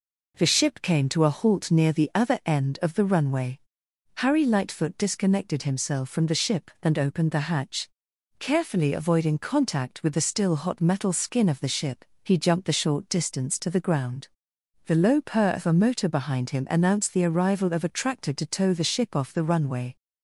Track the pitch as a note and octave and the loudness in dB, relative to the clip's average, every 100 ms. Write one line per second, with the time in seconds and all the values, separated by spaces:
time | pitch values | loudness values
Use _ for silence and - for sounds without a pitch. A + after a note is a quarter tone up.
0 | _ _ _ - E3 - D4+ - - D#3+ | _ _ _ -2 0 2 0 -2 0 0
1 | C3+ E3 D#3 C#3+ A3+ F3+ - D#3+ D#3+ D#3 | 2 2 2 2 0 0 2 2 4 2
2 | D3+ - A#3+ B3+ - D3 C3+ C#3 E3+ E3 | 0 0 0 0 0 0 0 -2 -4 0
3 | G3+ F3+ C#3 C3+ B2+ C3 _ _ _ _ | 0 2 0 -2 -4 -8 _ _ _ _
4 | _ - B3+ D#4 C4+ G#3 F#3+ - E3 - | _ -4 0 2 2 2 0 -4 -6 -2
5 | G3+ - G3 G3 - C#3+ C#3+ C3 - C#3 | -4 0 0 0 0 -4 -2 -4 -4 -4
6 | C3 - D#3+ D#3+ - F#3+ - _ D#3+ D#3 | -4 -2 0 0 0 -2 -4 _ -2 0
7 | C#3+ - D#3+ D3+ D#3 D#3+ C3 - - _ | 0 0 0 0 -2 -4 -4 -8 -10 _
8 | _ _ _ _ - D#4 D#4+ F#3+ D3 - | _ _ _ _ 0 0 0 0 0 0
9 | D#3+ E3 D#3+ D3+ - D4 C4+ D3 B2+ - | 0 2 2 -2 0 0 0 -2 -6 -4
10 | D#3+ D#3 - - G3 D3+ E3 - E3 F#3+ | -2 0 -2 0 0 0 -2 0 0 2
11 | G3+ E3+ - B3 G3+ C3+ C3+ - D3 B2 | 0 -2 -2 0 2 0 -4 -4 -4 -6
12 | - _ - F3+ F3 E3+ F3 D3+ D#3 C#3+ | -16 _ 0 2 4 0 0 -2 0 0
13 | - F3+ - C#3 C3 - F3+ F3+ - D3+ | 0 -4 -2 -4 -4 -4 -2 -2 0 -2
14 | B2+ B2+ - _ _ _ _ _ - E3 | -2 -8 -12 _ _ _ _ _ 0 4
15 | F#3+ D4 - A3 G3+ - F3 E3 A3+ B3 | 4 2 0 0 2 0 2 4 4 2
16 | F3+ D3+ C3+ C3 B2 C3+ C3 E3 F3+ G#3 | -2 -2 -2 -4 -2 -4 0 2 2 2
17 | - F#3 F3 E3 F#3 G3 F#3 E3+ F3 - | 0 0 0 2 0 0 0 -2 -4 -4
18 | C4 C4+ - C3+ D#3 - F#3+ E3+ D#3 - | -6 -4 -6 -6 -6 0 0 2 -2 -2
19 | A#3 D3+ C3+ E3+ D#3+ E3+ C#3 B2+ B2 - | -2 -2 -2 -2 0 0 0 -4 -8 -12
20 | _ _ | _ _